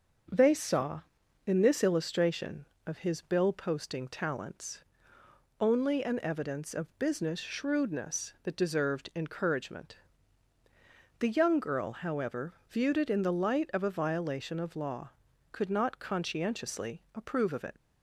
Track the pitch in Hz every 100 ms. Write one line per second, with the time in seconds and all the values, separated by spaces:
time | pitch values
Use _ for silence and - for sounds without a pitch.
0 | _ _ - 185 269 302 - 151 139 156
1 | - _ _ _ - 185 220 - 190 170
2 | - - 170 - - 151 143 _ - 156
3 | 180 160 _ 180 190 190 - 151 - 135
4 | 127 - 160 127 101 - - - _ _
5 | _ - - _ _ _ 214 240 269 285
6 | 240 240 160 156 139 143 151 - 165 _
7 | 294 294 160 170 - - 285 294 262 147
8 | 117 - - - - - 175 156 139 139
9 | - 170 156 - 180 135 - - - -
10 | _ _ _ _ _ _ _ _ - -
11 | _ _ 233 254 339 320 185 135 104 117
12 | 175 147 123 120 151 - _ 226 262 294
13 | 294 202 185 175 190 269 320 190 196 185
14 | 156 165 165 135 - 165 170 156 147 123
15 | 151 _ _ _ _ - 190 202 254 -
16 | - 185 175 - 180 233 - - 110 139
17 | _ 220 - 262 202 135 - - _ _